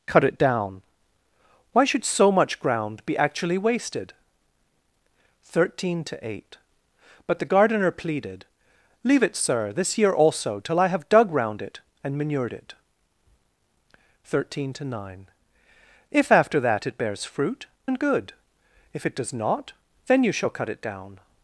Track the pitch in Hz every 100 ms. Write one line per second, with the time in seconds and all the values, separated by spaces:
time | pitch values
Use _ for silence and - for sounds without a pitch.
0 | - 165 139 - 139 117 101 95 _ _
1 | _ _ _ _ _ _ _ 226 269 269
2 | - - 196 190 143 - 147 117 107 107
3 | - - 147 - 175 185 220 240 - 120
4 | 92 - _ _ _ _ _ _ _ _
5 | _ _ _ _ _ 175 185 - 180 170
6 | 156 - 110 101 _ - _ _ _ _
7 | _ - - 175 156 190 214 220 180 -
8 | 170 147 104 95 - _ _ _ _ _
9 | 240 277 220 - - 123 104 113 190 -
10 | 202 180 156 - 127 101 - 170 185 175
11 | - 214 220 147 110 104 107 - _ _
12 | 139 143 151 143 120 101 - - _ _
13 | _ _ _ _ _ _ _ _ _ _
14 | _ _ - 143 - - 139 127 139 117
15 | 98 95 95 _ _ _ _ _ _ _
16 | _ 294 - 196 - 151 120 104 135 -
17 | 113 101 - - 147 262 - _ - 262
18 | 294 220 95 _ _ _ _ _ _ 151
19 | 160 - 123 120 107 240 - - _ _
20 | - 262 240 - - - 107 - 113 98
21 | 95 95 _ _